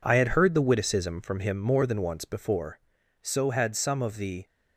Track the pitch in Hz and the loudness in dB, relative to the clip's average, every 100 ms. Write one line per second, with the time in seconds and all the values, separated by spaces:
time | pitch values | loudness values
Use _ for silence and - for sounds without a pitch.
0 | - 120 120 156 185 156 131 113 - 101 | 4 2 4 4 4 4 4 2 2 0
1 | 90 85 - 98 101 98 107 135 127 107 | -2 -8 -6 -4 -2 -2 0 2 2 0
2 | 87 82 - 104 - 95 76 - _ _ | -2 -4 -8 -8 -2 -2 -2 -12 _ _
3 | _ _ - 139 135 127 113 107 - 139 | _ _ -6 -2 0 0 -2 -2 -2 -2
4 | 120 107 98 90 - _ _ | -4 -4 -6 -6 -12 _ _